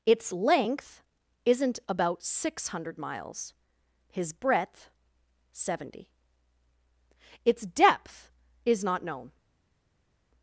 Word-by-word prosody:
Its 225 -1 +4
length 255 - +1 0.4
isn't 245 0 +3
about 175 -2 0
six 315 - -2
hundred 165 -3 -8
miles, 150 - -8 0.6
his 175 -4 -5
breadth 255 +10 0 0.6
seventy. 60 - -6 1.4
Its 235 -1 +3
depth 315 - +4 0.3
is 235 -4 +3
not 180 -2 -1
known. 160 -2 -9
210 Hz, 85 wpm, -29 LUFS, 175-245 Hz, 1.4 s, Its